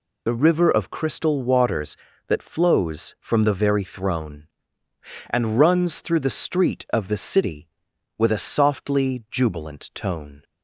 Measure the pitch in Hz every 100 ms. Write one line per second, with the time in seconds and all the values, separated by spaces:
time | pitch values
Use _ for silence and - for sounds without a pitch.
0 | _ _ - 120 156 156 175 - - -
1 | 156 - 160 147 123 127 123 82 76 -
2 | - _ _ - - - 175 139 85 78
3 | - - - 113 107 95 104 104 95 -
4 | 95 82 78 73 76 _ _ _ _ _
5 | - - - 123 113 110 160 180 180 -
6 | - 165 131 - - 180 170 - - 113
7 | 95 104 - - 104 76 - _ _ _
8 | _ - 110 104 - - 147 139 - 139
9 | 135 123 110 - 123 85 78 73 - -
10 | 101 85 73 71 _ _